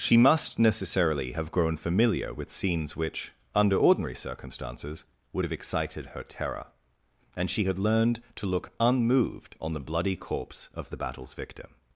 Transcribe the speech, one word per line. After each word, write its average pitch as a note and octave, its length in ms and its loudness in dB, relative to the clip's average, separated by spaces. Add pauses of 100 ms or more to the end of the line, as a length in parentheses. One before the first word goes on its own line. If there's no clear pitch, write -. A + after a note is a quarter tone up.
She A#2 140 6
must C#3 400 4
necessarily E2+ 760 2
have D#2 200 -4
grown E2 240 2
familiar E2+ 580 0
with C#2 160 -6
scenes E2 460 -2
which, - 380 -6 (200)
under G#2 240 4
ordinary G#2 380 4
circumstances, C2 880 -8 (300)
would F2+ 120 0
have D#2+ 80 -2
excited D#2+ 640 -4
her C2+ 100 -8
terror, C2+ 440 -6 (680)
and F#2 140 -2
she G#2+ 140 0
had F#2 160 0
learned A2+ 420 2 (140)
to - 100 -6
look F#2 340 -2
unmoved A#2+ 800 0
on E2 140 -4
the C#2+ 140 -6
bloody F2 280 0
corpse - 600 -6
of D#2 160 -8
the D2 80 -8
battle's C2 340 -8
victim. - 360 -12 (260)